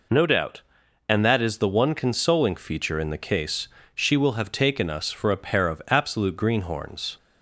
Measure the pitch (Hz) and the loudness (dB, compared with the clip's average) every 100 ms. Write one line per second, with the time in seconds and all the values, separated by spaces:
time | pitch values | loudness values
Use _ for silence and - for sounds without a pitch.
0 | _ 127 170 110 76 - _ _ _ _ | _ 2 4 2 0 -10 _ _ _ _
1 | - 107 107 127 113 107 101 101 139 156 | 0 4 4 4 2 0 0 2 2 0
2 | 127 113 - 170 120 87 - 80 - 78 | -2 0 2 2 2 0 -6 -6 -2 -2
3 | 78 76 - 95 73 - - - - - | -2 -4 -2 -2 -2 -6 -8 -16 -16 -6
4 | - 147 139 110 98 - 139 139 87 76 | 0 2 2 0 -6 0 0 0 -2 -2
5 | - - 107 98 - 101 90 78 - 135 | -6 -2 0 0 0 0 0 -4 0 -2
6 | - - 98 85 107 113 87 76 - - | 0 -2 -2 0 0 0 -2 -8 -8 -10
7 | - - _ _ | -12 -12 _ _